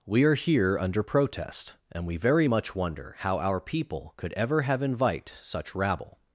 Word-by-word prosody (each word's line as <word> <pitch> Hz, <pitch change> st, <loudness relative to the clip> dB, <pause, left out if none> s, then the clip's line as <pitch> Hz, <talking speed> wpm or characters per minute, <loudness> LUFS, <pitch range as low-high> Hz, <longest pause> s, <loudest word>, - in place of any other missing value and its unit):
We 115 Hz, +7 st, +4 dB
are 155 Hz, +1 st, +7 dB
here 135 Hz, -, +3 dB
under 95 Hz, +3 st, 0 dB
protest, 140 Hz, +5 st, -1 dB, 0.2 s
and 85 Hz, +1 st, -6 dB
we 85 Hz, 0 st, -4 dB
very 145 Hz, -, +5 dB
much 110 Hz, -7 st, +1 dB
wonder 85 Hz, -7 st, -5 dB
how -, -, 0 dB
our 95 Hz, 0 st, 0 dB
people 160 Hz, -, -6 dB
could -, -, -7 dB
ever 135 Hz, +9 st, +2 dB
have 135 Hz, -1 st, 0 dB
invite 130 Hz, -2 st, 0 dB
such -, -, -6 dB
rabble!" -, -, -2 dB
115 Hz, 180 wpm, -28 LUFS, 95-140 Hz, 0.2 s, are